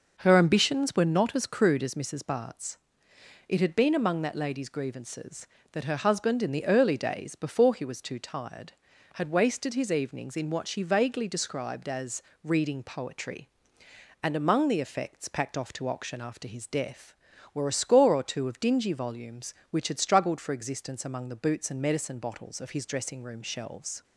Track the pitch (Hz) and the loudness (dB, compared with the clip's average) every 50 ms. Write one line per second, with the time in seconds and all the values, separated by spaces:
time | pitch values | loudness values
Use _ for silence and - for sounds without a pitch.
0 | _ _ _ - - 190 185 185 175 160 202 208 - - 277 269 277 269 - 190 | _ _ _ 2 6 8 10 10 10 8 6 4 4 2 2 0 0 0 2 2
1 | 170 165 160 180 220 240 - 262 - - - - 220 185 147 127 135 131 - 151 | 2 4 4 2 2 2 0 -4 -4 -4 0 4 4 4 4 4 0 -4 -4 -6
2 | 135 - - 139 - - 143 123 113 123 - _ - - - _ _ _ _ _ | -6 -6 -8 -8 -6 -4 -6 -6 -6 -10 -12 _ -12 -12 -12 _ _ _ _ _
3 | _ _ _ - - - - - _ - 190 180 185 170 160 - 247 302 311 311 | _ _ _ -20 -20 -20 -20 -20 _ -4 0 2 2 2 4 4 4 6 4 4
4 | 233 185 170 165 156 151 - 147 151 143 135 139 135 - - 147 139 135 120 127 | 2 2 2 0 -2 -2 -2 -2 -4 -4 -4 -6 -8 -8 -6 -6 -6 -6 -6 -8
5 | 117 - - 123 - - - - - _ _ _ _ _ _ 160 139 143 151 139 | -12 -12 -12 -12 -14 -14 -16 -18 -18 _ _ _ _ _ _ -6 -4 -2 -4 2
6 | - 208 214 202 - 226 240 247 233 147 135 156 - - 190 240 269 208 147 - | 4 2 2 4 2 0 0 0 0 -2 -2 -2 2 4 6 6 6 4 2 0
7 | - 117 - - 98 - - _ - - - - 233 254 233 - 147 127 123 - | -2 -4 -4 -6 -8 -12 -10 _ -10 -4 4 6 6 6 6 2 -6 -8 -8 -10
8 | - - 131 120 - - - 143 120 113 - 113 - - _ _ _ _ _ _ | -8 -8 -8 -8 -8 -8 -8 -8 -8 -10 -12 -14 -18 -18 _ _ _ _ _ _
9 | _ _ - - 175 151 160 175 208 254 - - - 269 233 254 269 202 170 151 | _ _ -6 -6 -4 2 4 4 4 4 2 -2 -6 -4 -2 -2 -2 0 0 0
10 | 135 127 - 127 117 131 - 165 156 156 160 165 - - - 202 190 165 196 202 | 0 -2 -6 -12 -12 -8 -6 -4 -4 -2 -2 -4 -4 -4 -6 -6 0 2 4 4
11 | 240 269 247 254 233 190 180 170 - - - 139 123 120 123 131 123 143 131 131 | 4 2 0 -4 -4 -4 -4 -4 -6 -4 -6 -6 -6 -6 -8 -8 -6 -6 -6 -6
12 | 131 123 - - _ _ _ _ - 151 165 160 151 147 139 135 123 - - 151 | -6 -6 -8 -10 _ _ _ _ -2 0 2 2 2 0 -4 -8 -10 -10 -8 -8
13 | 127 - - - - - - - 139 _ _ _ _ _ _ _ - - - - | -8 -8 -8 -10 -10 -10 -10 -12 -16 _ _ _ _ _ _ _ -20 -20 -20 -20
14 | - - - _ - 160 147 156 147 160 202 262 311 294 226 160 131 - - 127 | -20 -20 -12 _ -2 -2 0 2 4 4 4 4 4 4 2 0 0 -2 -4 -6
15 | 131 - _ _ - - - - 139 - - 143 123 - - - 131 127 123 - | -6 -6 _ _ -14 -8 -2 -2 -4 -2 -2 -6 -6 -6 -8 -6 -4 -4 -4 -4
16 | - - - 123 120 120 113 - - 123 104 120 113 - - 143 127 120 127 - | -6 -10 -10 -10 -10 -12 -12 -12 -14 -12 -12 -12 -10 -4 -2 -2 -2 -2 -8 -16
17 | - - _ _ _ _ _ - - - _ 147 143 143 135 - - - 233 262 | -20 -20 _ _ _ _ _ -20 -20 -10 _ -4 -2 -2 -2 -2 4 8 8 8
18 | 277 240 165 135 127 - - 151 135 127 123 - - 233 262 262 220 208 156 131 | 10 8 6 4 0 -2 -4 -2 -2 -4 -4 0 0 2 2 2 0 -2 -4 -4
19 | 127 120 117 120 120 117 117 120 - - - _ _ _ - 160 - - 151 - | -4 -6 -6 -10 -12 -12 -14 -12 -14 -14 -16 _ _ _ -4 -2 -2 -2 -4 -2
20 | - - 190 190 180 180 165 - - - 143 123 110 120 135 - _ - 135 123 | 2 6 6 6 6 4 -2 -2 -4 -6 -6 -4 -4 -8 -8 -8 _ -10 -12 -8
21 | - 131 131 127 127 123 123 113 - 156 156 151 - - 139 131 135 147 156 156 | -8 -8 -8 -6 -6 -8 -8 -2 0 0 0 0 -4 -8 -6 -2 0 0 0 0
22 | - - 135 120 117 120 107 - 110 107 113 - 131 - - 147 131 - - 131 | -2 -6 -10 -8 -8 -8 -8 -10 -16 -14 -12 -12 -12 -6 -6 -6 -6 -4 -6 -6
23 | 120 - 135 131 120 123 117 113 110 - - 127 113 - - 95 - - - - | -6 -6 -12 -12 -12 -12 -12 -10 -10 -10 -8 -8 -8 -10 -12 -10 -10 -12 -12 -12
24 | _ _ _ | _ _ _